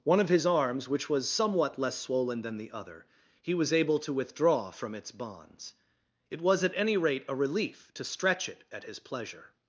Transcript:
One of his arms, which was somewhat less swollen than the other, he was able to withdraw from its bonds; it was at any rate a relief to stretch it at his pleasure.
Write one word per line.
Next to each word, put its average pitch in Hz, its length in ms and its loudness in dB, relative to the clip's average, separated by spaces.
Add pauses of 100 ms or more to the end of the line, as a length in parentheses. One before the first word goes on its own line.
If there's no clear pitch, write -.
One 175 160 6
of 190 100 2
his 165 160 4
arms, 131 440 2
which 139 200 -2
was 135 200 0
somewhat 190 480 2
less 131 200 -2
swollen 123 440 -2
than 113 160 -6
the 107 140 -10
other, 92 340 -12 (360)
he 170 120 -2
was 160 180 2
able 160 280 4
to 151 140 -4
withdraw 131 580 0
from 107 240 -8
its 101 160 -12
bonds; 104 640 -12 (540)
it 156 120 -10
was 180 220 4
at 185 120 0
any 214 220 2
rate 147 300 0
a 139 80 -2
relief 143 580 -2
to 131 100 -10
stretch - 440 -2
it - 240 -14
at 104 120 -12
his 110 160 -12
pleasure. 113 500 -10 (200)